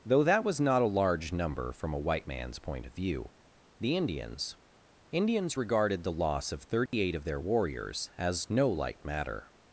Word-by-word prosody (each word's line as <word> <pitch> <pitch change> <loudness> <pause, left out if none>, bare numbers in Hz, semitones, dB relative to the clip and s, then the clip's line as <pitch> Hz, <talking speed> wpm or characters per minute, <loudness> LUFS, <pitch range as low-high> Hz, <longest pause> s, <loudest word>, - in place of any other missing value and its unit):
Though 130 +6 +6
that 195 +7 +6
was 200 -8 0
not 135 -3 +5
a 110 -4 +3
large 90 -4 +2
number 75 -8 -2
from 80 +4 -6
a 70 - -2
white 75 - -1
man's 60 -3 -7
point - - -8
of - - -17
view, 90 -7 -4 0.5
the 135 +10 +2
Indians 145 - -3 0.5
Indians 185 -3 +1
regarded 105 -7 +2
the 90 - -2
loss 80 -4 -1
of - - -8
thirty 120 0 0
eight 90 -3 +1
of 75 - -6
their 70 -4 -3
warriors 90 - -1
as 90 +2 -1
no 130 +5 +5
light 70 - -3
matter. 75 -1 -5
90 Hz, 185 wpm, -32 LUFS, -, 0.5 s, Though